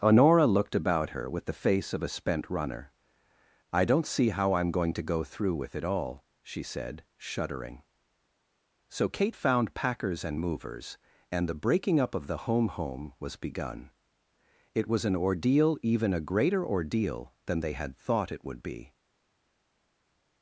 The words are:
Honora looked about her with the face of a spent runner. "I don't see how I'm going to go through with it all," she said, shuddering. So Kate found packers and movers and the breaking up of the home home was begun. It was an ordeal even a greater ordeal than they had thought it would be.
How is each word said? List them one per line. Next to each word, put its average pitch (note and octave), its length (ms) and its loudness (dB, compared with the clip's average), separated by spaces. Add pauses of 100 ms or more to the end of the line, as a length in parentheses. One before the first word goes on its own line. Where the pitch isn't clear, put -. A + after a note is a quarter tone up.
Honora C#3 440 8
looked G#2 260 2
about E2 380 0
her B1+ 180 -6
with E2 160 -4
the - 160 -8
face G2 320 0
of E2 100 -4
a E2 60 -2
spent - 420 -4
runner. D2 440 -6 (800)
"I F#2 100 4
don't C3 220 4
see A#2+ 240 2
how G2 240 0
I'm F2 180 2
going E2+ 220 2
to - 80 -2
go D#2+ 240 0
through F#2+ 300 -2
with C2+ 200 -6
it D#2 80 -4
all," D#2 400 -4 (180)
she - 220 -10
said, B1+ 400 -8 (140)
shuddering. C2+ 640 -8 (1040)
So G#2 220 -2
Kate G#3+ 260 -2
found B2 400 0
packers G#2+ 500 -4
and D#2+ 160 -2
movers C#2+ 600 -6 (340)
and F2 160 0
the D#2+ 60 -2
breaking D3+ 440 2
up C3 160 0
of D2+ 140 -6
the E2 160 -4
home A#2 240 2
home D2 520 -6
was C#2+ 160 -8
begun. C2 540 -8 (840)
It A2+ 120 0
was A2 200 0
an F#2+ 100 2
ordeal B2 680 2
even A2+ 300 2
a F2 80 2
greater B2 440 0
ordeal E2 680 -2 (140)
than E2+ 160 0
they D#2+ 100 -2
had C#2+ 240 -8
thought G#2+ 360 -2
it D2+ 120 -10
would B1+ 180 -8
be. A#1 300 -10 (1500)